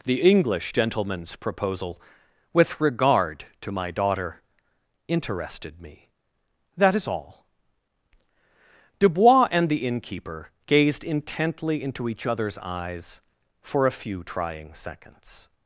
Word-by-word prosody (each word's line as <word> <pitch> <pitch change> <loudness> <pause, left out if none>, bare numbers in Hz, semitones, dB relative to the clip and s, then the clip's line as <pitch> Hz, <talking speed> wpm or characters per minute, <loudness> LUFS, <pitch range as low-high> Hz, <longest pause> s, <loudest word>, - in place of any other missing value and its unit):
"The 125 0 0
English 190 0 +4
gentleman's 100 -7 -2
proposal 90 -2 -6 0.5
with 170 0 +4
regard 120 - +2 0.2
to - - -8
my 90 -2 -5
daughter 95 -3 -2 0.7
interested 100 - -5
me, 75 -3 -20 0.7
that 195 +1 +5
is 215 - -1
all." - - -8 1.5
Dubois 235 +7 +7
and 170 -1 +2
the 150 -4 -1
innkeeper 95 -9 -7 0.2
gazed 145 0 +4
intently 155 0 -3
into 130 -3 -5
each 115 +2 -7
other's 115 -3 -3
eyes 90 -1 -9 0.4
for 135 -2 +1
a - - +3
few 100 -8 -9
trying 80 -3 -8
seconds. - - -13
115 Hz, 110 wpm, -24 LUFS, -, 1.5 s, Dubois